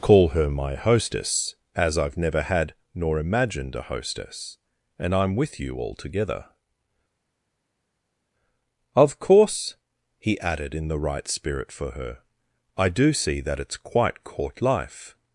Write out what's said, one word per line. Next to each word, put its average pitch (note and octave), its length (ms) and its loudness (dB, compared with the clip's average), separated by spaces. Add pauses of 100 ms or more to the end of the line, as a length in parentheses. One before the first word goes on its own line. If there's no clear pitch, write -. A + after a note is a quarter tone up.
Call F#2+ 280 8
her D2+ 200 0
my C#2 240 -4
hostess - 800 -2 (200)
as E2 200 0
I've D2 220 -2
never E2 240 0
had D#2+ 320 -2 (220)
nor D#2+ 240 -2
imagined E2 560 -2
a B1 80 -8
hostess, - 760 -10 (400)
and F2 160 -2
I'm F#2+ 220 0
with C#3 240 -4
you B1+ 180 -8
altogether. C2+ 680 -6 (2500)
Of C#3+ 240 6
course," - 560 4 (440)
he G#2+ 200 0
added D2 340 -4
in D#2+ 120 -4
the D#2 140 -2
right D2 280 -4
spirit - 440 -6
for C#2 180 -8
her, C2 300 -10 (580)
"I F#2+ 120 2
do C3+ 220 4
see C#2+ 280 -2
that C#2 200 -4
it's - 160 -10
quite - 460 0
court - 400 -8
life." A#2+ 540 -4 (180)